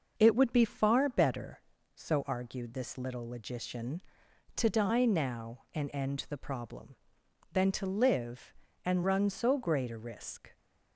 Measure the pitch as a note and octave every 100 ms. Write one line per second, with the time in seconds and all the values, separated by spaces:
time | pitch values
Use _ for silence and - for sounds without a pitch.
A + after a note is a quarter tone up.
0 | _ _ A3 A3+ C4 B3 A3+ - G#3+ A#3+
1 | C#4+ - C#3+ A#2 G#2+ - _ _ _ -
2 | - D3 C#3 B2 B2 B2+ A#2+ B2+ B2 -
3 | B2+ B2 A#2 A#2+ - B2 - B2 A#2+ E3
4 | - _ _ _ - - A3+ A3 G#3 A#3
5 | B3 F#3 C3+ A#2+ A2+ A#2+ _ D#3 C#3+ C#3+
6 | C3+ C#3 - C#3+ - B2+ A#2+ A#2+ - -
7 | _ _ _ _ _ F#3 F#3+ - F#3+ G3
8 | B3+ C#3+ A#2+ B2+ - - - _ - F3+
9 | F#3 F#3+ G3+ - A#3 C#4 G#3 D3 B2 A2+
10 | A#2 - - - - _ _ _ _